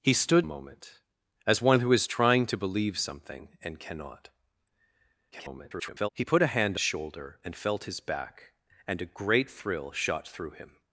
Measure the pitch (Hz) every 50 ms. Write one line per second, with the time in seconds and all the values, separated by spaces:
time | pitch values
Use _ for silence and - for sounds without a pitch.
0 | - 139 123 - - - 165 175 165 156 147 69 67 139 - _ - - - _
1 | _ _ _ _ _ _ _ _ _ 104 107 104 117 131 131 127 120 123 127 110
2 | - - - - 120 120 123 123 123 117 - 95 98 95 92 107 107 107 92 -
3 | - - 71 69 _ - 73 69 - - _ _ - 85 80 - - - 85 78
4 | 73 69 60 - _ - _ _ _ _ _ _ _ _ _ _ _ _ _ _
5 | _ _ _ _ _ _ - - - 69 65 67 71 - - 90 - - - -
6 | 104 104 _ - 123 - 156 175 175 131 98 117 107 104 95 92 - - - 80
7 | 78 78 - 80 71 69 - _ _ 90 80 - - 107 104 101 - - 90 -
8 | _ - 78 71 65 - - - - - _ _ _ _ _ _ _ - 95 85
9 | 90 82 _ - 101 101 110 123 131 - - - - 104 90 78 69 71 - -
10 | - - 82 76 - - - - 87 73 - - - - _ _ _ _